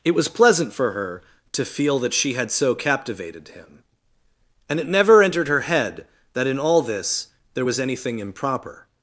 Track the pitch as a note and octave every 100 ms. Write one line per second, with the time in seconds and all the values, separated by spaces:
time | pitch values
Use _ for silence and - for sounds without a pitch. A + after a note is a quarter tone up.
0 | E3 E3 D3 - A#3 E3+ C3 - B2 G2+
1 | F#2 F2+ _ _ _ - B2 - D3 C#3
2 | A#2+ - C#3+ B2+ A#2 - C3+ A#2+ D3 C3+
3 | - F#2+ E2+ D#2+ D2+ F2 D#2+ - _ _
4 | _ _ _ _ _ _ - D3+ D#3 F#3+
5 | G3+ G#3+ F#3+ E3 D3 C#3+ A2+ E3 G#2+ E2
6 | - _ _ B2 C3 C3+ D3+ E3+ A#2 G2+
7 | E2+ - - _ _ - B2+ A#2+ C3 B2+
8 | B2+ A#2 G2 - C#3 B2+ - - _ _